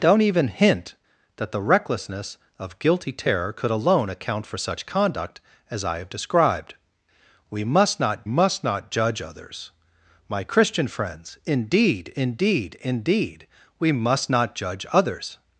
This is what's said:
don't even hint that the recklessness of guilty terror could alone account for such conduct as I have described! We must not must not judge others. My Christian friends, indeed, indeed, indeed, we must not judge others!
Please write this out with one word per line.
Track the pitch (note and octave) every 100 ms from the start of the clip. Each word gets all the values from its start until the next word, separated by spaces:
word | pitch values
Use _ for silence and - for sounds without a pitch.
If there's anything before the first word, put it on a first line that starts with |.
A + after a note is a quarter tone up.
don't | E3 G#3+
even | G#3+ F3+ C3
hint | - G3+ G2 - - _ _ _ -
that | A2
the | G#2
recklessness | G#2 G3 - A#2 - G2 G2+ - _ _
of | F#2+ -
guilty | D3 F3+ C#3+
terror | C3+ D3 F#2+ F#2
could | - A#2+
alone | A2 C3+ F3+ G2+
account | F#2 - G#2+
for | - -
such | - -
conduct | - F#3+ G3+ G2 F2 - _ _ _
as | A2
I | F#2+ E2
have | F2
described! | - - F3 D3 E2+ - - _ _ _ _ _ _ _
We | G#2
must | G#2+ E3 G3+ -
not | B2 G2+
must | G2+ C3+ F#3+ -
not | B2+ G2+ -
judge | A#2 A2+ G#2+
others. | D#2+ D#2+ D#2+ - - _ _ _ _ _ _
My | G2+
Christian | F#2+ - G#3+ - B2+
friends, | - F#2+ E2 E2 - -
indeed, | C3+ G#2+ F#3+ A3+ G#2 E2 -
indeed, | B2+ A#2 G3+ E3+ F#2 -
indeed, | B2+ B2 G#2+ G#3+ A2+ D#2+ - _ _ _
we | D#3+
must | C3+ A2+ C3+ -
not | B2+ A#2+ -
judge | F#2+ F#2+ -
others! | F3+ F3 E2 - - _